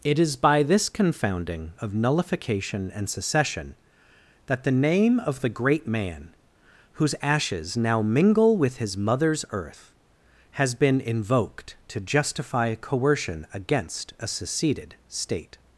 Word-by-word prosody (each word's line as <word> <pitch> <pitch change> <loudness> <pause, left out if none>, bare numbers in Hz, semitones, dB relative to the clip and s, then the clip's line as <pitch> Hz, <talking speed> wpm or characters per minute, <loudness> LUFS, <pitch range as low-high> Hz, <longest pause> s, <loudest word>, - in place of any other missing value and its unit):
It 145 0 +2
is 165 -4 +3
by 150 +2 +5
this 200 +8 +3
confounding 90 - -2
of 110 -3 -6
nullification 110 - -1
and 105 -1 -6
secession 100 - -1 0.7
that 130 -1 -2
the 140 - +1
name 180 - +4
of 145 - -4
the 130 - 0
great 135 +5 0
man, 85 -8 -5 0.6
whose 150 -2 0
ashes 145 - -1
now 115 -1 +2
mingle 215 - +5
with 130 -6 0
his 105 -6 -5
mothers 150 +10 +1
earth, 90 - -9 0.6
has 135 -3 0
been 135 +1 +3
invoked 115 -2 -2
to - - -7
justify 130 -1 0
coercion 130 - -1
against 95 -2 -4
a - - -7
seceded - - -2
State. - - -6
130 Hz, 130 wpm, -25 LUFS, 105-150 Hz, 0.7 s, by